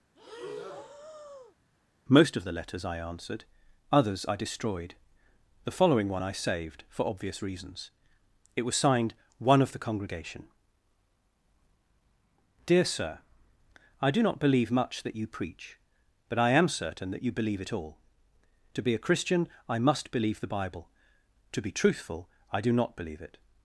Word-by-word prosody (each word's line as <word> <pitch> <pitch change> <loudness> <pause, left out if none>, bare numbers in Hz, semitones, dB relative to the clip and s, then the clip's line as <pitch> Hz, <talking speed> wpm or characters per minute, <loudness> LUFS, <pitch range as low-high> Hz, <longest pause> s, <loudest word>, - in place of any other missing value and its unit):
Most 140 -1 +9
of 115 - -5
the 85 - -6
letters 85 +2 -8
I 85 -1 -5
answered, 85 +1 -9 0.5
others 105 -10 +4
I 105 - 0
destroyed. 100 -5 -5 0.7
The - - -5
following 150 - +5
one 95 -1 -3
I 95 +1 -4
saved, 80 -4 -4
for - - -2
obvious 95 0 -6
reasons. 95 -3 -9 0.6
It 125 - -1
was 125 - 0
signed, 120 -6 +4 0.3
"One 135 +3 +7
of 130 - +2
the - - -11
Congregation": 100 -7 -7 2.2
"Dear 180 +1 +6
Sir, - - -3 0.8
I - - +3
do 235 - +3
not 200 - +1
believe 130 -6 +4
much 125 -1 0
that - - -7
you 110 0 -5
preach, - - -10 0.5
but 115 - -3
I 120 0 +5
am 165 +6 +7
certain 95 -9 -5
that 100 - -7
you 125 -2 -1
believe 110 -4 -3
it 95 - -8
all. 80 -7 -7 0.7
To - - -4
be 120 -2 +2
a 110 - -7
Christian 175 0 +2 0.2
I 115 - -1
must 135 +4 +2
believe 110 -4 -1
the - - -6
Bible. 90 -4 -6 0.6
To - - -3
be - - -6
truthful, 85 +2 0 0.2
I 100 - -2
do 120 0 +3
not 120 -1 +1
believe 80 -3 -10
it. - - -16
110 Hz, 150 wpm, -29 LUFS, 95-130 Hz, 2.2 s, Most